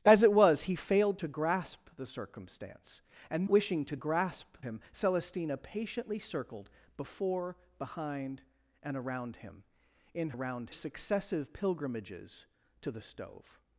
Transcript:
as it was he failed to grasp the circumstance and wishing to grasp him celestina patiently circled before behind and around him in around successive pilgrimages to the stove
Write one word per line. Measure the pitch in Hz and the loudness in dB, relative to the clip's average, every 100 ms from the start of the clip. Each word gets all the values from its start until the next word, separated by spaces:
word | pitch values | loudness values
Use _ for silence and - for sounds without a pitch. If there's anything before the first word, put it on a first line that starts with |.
as | 214 214 | 10 10
it | 220 | 10
was | 208 196 151 | 10 8 8
he | - | 2
failed | 180 - 196 208 190 | -4 2 4 4 0
to | 151 | -6
grasp | 135 160 185 165 - - - | -2 0 0 -4 -12 -18 -12
the | 131 | -10
circumstance | - 101 - 92 - 98 - - - _ - - | -8 -10 -10 -14 -12 -14 -14 -16 -16 _ -20 -6
and | 160 190 | -4 4
wishing | 202 202 165 | 4 4 -2
to | 143 | -2
grasp | 135 147 160 185 - - - | -6 -2 0 0 -4 -14 -12
him | 127 113 - | -10 -10 -12
celestina | - 190 180 165 185 160 135 | -2 2 2 -2 -4 -4 -4
patiently | - 208 226 - 208 214 | -6 -8 -6 -6 -6 -8
circled | - 156 120 107 98 - _ - | -4 -6 -6 -12 -16 -20 _ -12
before | 139 - 190 185 180 175 _ _ | -10 -4 -2 -2 -4 -10 _ _
behind | 135 - 151 143 135 135 _ _ _ _ | -10 -6 -6 -4 -6 -8 _ _ _ _
and | 147 135 | -6 -6
around | 127 127 120 110 | -4 -4 -6 -10
him | - 87 - _ _ _ _ | -14 -16 -20 _ _ _ _
in | 170 160 | -4 -4
around | 120 131 123 117 | -4 -6 -6 -8
successive | - 147 - - 202 - 165 135 | -8 -8 -6 -2 -2 0 -4 -4
pilgrimages | - 196 170 139 117 101 92 101 - - _ _ _ | -2 -2 0 -2 -4 -8 -12 -12 -16 -16 _ _ _
to | 147 | -8
the | 110 | -8
stove | - - 95 - - - _ | -14 -12 -12 -14 -20 -20 _